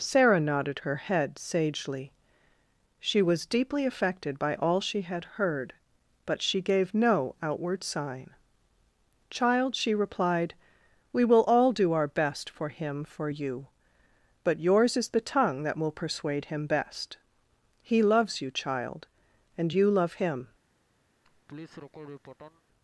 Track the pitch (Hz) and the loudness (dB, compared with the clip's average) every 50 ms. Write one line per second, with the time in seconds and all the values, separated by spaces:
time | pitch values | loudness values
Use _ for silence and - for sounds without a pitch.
0 | - - - 269 262 240 202 170 151 147 147 143 139 143 139 - - 143 143 139 | -8 2 4 6 6 8 6 6 4 2 0 0 -2 -2 -6 -6 -4 -4 -4 -4
1 | - - 196 170 143 143 143 - - - - 170 156 156 143 - - - 135 135 | -4 -2 0 0 0 -2 -4 -12 -10 -4 -2 0 0 0 -2 -6 -8 -8 -8 -8
2 | 135 139 _ _ _ _ _ _ _ _ _ _ _ _ _ _ _ _ _ _ | -10 -14 _ _ _ _ _ _ _ _ _ _ _ _ _ _ _ _ _ _
3 | - - - 208 190 170 175 160 - _ - 240 262 _ 285 285 277 254 - - | -8 0 2 2 4 4 2 0 0 _ 0 0 0 _ -2 -2 -2 -2 -2 0
4 | 202 180 185 - - 151 135 143 147 151 143 - 156 165 175 190 202 - - 208 | -2 -2 -2 -4 -6 -8 -4 -2 -2 -2 -2 0 0 0 0 0 -2 -2 -4 -4
5 | 185 170 185 175 170 - - - 202 180 151 139 127 - - _ _ _ _ _ | -6 -4 -8 -8 -8 -10 -4 -2 -2 -2 0 -4 -6 -10 -12 _ _ _ _ _
6 | _ _ _ _ _ - 156 - - - - 190 185 - 196 190 190 185 - 214 | _ _ _ _ _ -6 -4 -2 -2 -2 -2 -2 0 2 2 2 0 0 0 2
7 | 233 240 214 160 131 127 - _ - 156 147 - 160 175 190 185 - - - 160 | 4 4 4 2 0 -4 -6 _ -6 -6 -6 -4 -4 -6 -6 -6 -6 -8 -6 -6
8 | 147 143 127 131 - - - _ _ _ _ _ _ _ _ _ _ _ _ _ | -6 -6 -8 -12 -14 -20 -20 _ _ _ _ _ _ _ _ _ _ _ _ _
9 | _ _ _ _ _ _ - - 254 240 247 247 262 269 226 - - 233 214 208 | _ _ _ _ _ _ -6 0 0 2 2 2 0 0 -2 -2 -2 0 2 0
10 | 202 202 - - 185 175 175 170 170 165 - _ _ _ _ _ _ _ _ _ | 0 -2 -2 -2 0 2 2 0 -2 -4 -6 _ _ _ _ _ _ _ _ _
11 | _ _ - 247 247 226 240 226 - - 233 240 247 262 214 - 196 170 165 160 | _ _ 0 0 4 6 6 6 6 6 6 6 6 4 4 2 2 2 4 2
12 | 151 139 _ 170 156 143 147 - - - _ - 156 147 - - 165 147 139 143 | 0 0 _ 0 0 0 -2 -6 -14 -16 _ -10 -10 -10 -8 -8 -8 -6 -6 -6
13 | 151 - - - 156 151 147 147 143 135 127 123 139 - _ _ _ _ _ _ | -8 -10 -8 -6 -6 -6 -4 -4 -4 -6 -6 -6 -10 -16 _ _ _ _ _ _
14 | _ _ _ _ _ _ _ _ _ 180 156 160 156 175 190 214 233 247 - 254 | _ _ _ _ _ _ _ _ _ 0 0 2 2 4 4 6 4 4 2 -2
15 | 220 - - 233 - - - 285 262 180 131 131 151 151 - 156 160 156 151 - | -4 0 -2 -2 -2 0 0 2 2 2 0 -2 -4 -4 -2 -2 -2 -4 -4 -4
16 | 175 156 - - - 151 143 143 135 - 160 147 151 147 156 147 - - - - | -6 -6 -6 -6 -4 -4 -4 -4 -4 -6 -6 -6 -2 0 0 0 0 -4 -10 -14
17 | - _ - _ _ _ _ _ _ _ _ _ _ _ _ _ _ - 233 226 | -12 _ -14 _ _ _ _ _ _ _ _ _ _ _ _ _ _ 2 2 4
18 | 220 202 214 226 226 196 - - 151 131 131 - - 143 131 127 117 127 - 156 | 4 6 4 4 2 0 -4 -8 -8 -8 -8 -6 -4 -4 -4 -4 -4 -6 -10 -14
19 | - _ _ _ _ _ _ _ _ _ _ - 170 170 147 190 202 208 208 190 | -18 _ _ _ _ _ _ _ _ _ _ -4 -4 0 2 4 4 4 4 2
20 | 175 165 - - 190 175 143 123 131 - _ _ _ _ _ _ _ _ _ _ | 2 0 -2 -2 -2 -2 -2 -4 -8 -14 _ _ _ _ _ _ _ _ _ _
21 | _ _ _ _ _ _ _ _ _ - 143 151 165 156 - 175 143 139 _ 156 | _ _ _ _ _ _ _ _ _ -18 -18 -16 -16 -16 -18 -20 -20 -18 _ -18
22 | 151 143 143 135 _ 139 131 _ 151 156 160 _ _ _ _ _ | -18 -18 -18 -18 _ -20 -20 _ -20 -20 _ _ _ _ _ _